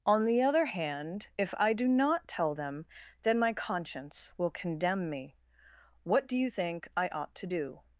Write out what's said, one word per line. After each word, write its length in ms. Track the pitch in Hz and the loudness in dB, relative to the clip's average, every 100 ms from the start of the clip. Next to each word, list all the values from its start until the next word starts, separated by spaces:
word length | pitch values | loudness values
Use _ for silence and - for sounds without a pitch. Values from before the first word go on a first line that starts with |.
On 220 | - 214 | 4 4
the 160 | 220 240 | 4 4
other 240 | 262 311 | 4 4
hand, 600 | 294 190 156 143 156 202 - - | 2 -2 -4 -4 -6 -8 -8 -4
if 160 | 190 - | -2 2
I 140 | 214 | 0
do 140 | 226 254 | 2 2
not 400 | 254 277 339 - | 4 4 0 -4
tell 280 | - 160 | -2 -2
them, 320 | 147 143 143 165 - - _ | 0 -6 -6 -12 -20 -20 _
then 160 | 226 233 | 0 2
my 140 | 226 | 2
conscience 800 | 220 - 180 165 135 143 - - - | 0 -2 -4 -4 -10 -6 -4 -4 -2
will 120 | 175 | -2
condemn 600 | - 175 156 180 196 170 | -2 -4 0 0 0 -2
me. 260 | 143 131 _ _ _ - - - _ | -4 -8 _ _ _ -20 -20 -20 _
What 220 | 160 240 269 | 2 2 2
do 120 | 254 | -2
you 120 | 254 | 0
think 400 | - 175 170 - - | 0 -2 -4 -6 -2
I 120 | 180 | -2
ought 260 | 156 143 - | -2 -6 -8
to 120 | 180 | -4
do?" 340 | 175 135 143 _ | -2 -4 -8 _